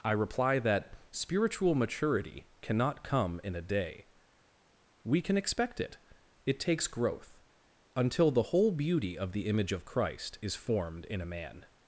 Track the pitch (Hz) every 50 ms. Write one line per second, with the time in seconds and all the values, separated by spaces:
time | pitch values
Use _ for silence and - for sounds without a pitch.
0 | - 110 107 107 107 - - - 127 131 135 135 113 113 101 98 - - - -
1 | - - - - - - 170 196 226 220 - - 190 180 160 135 117 - - -
2 | 151 151 135 98 - - - - - - - - - - 117 110 123 147 - -
3 | - - 143 131 104 87 85 87 - 101 87 85 82 92 101 101 92 80 76 -
4 | - - _ _ _ _ _ _ _ _ _ _ _ _ _ _ _ _ _ _
5 | _ 113 131 175 170 - 196 196 196 - - - 240 240 - - - - - -
6 | - - - - _ _ _ _ _ 135 135 - - 170 165 156 - - - 117
7 | 120 104 - - - - - - - _ _ _ _ _ _ _ _ _ _ 131
8 | 123 127 - - 170 156 127 123 110 - - 175 208 226 180 147 147 160 180 156
9 | 107 90 85 82 98 92 90 104 85 104 104 107 98 87 98 90 - - - 131
10 | 107 82 65 - - - - - - 101 - - - - 113 101 87 82 82 85
11 | 82 - 110 92 87 87 87 85 82 65 55 80 - - _ _ _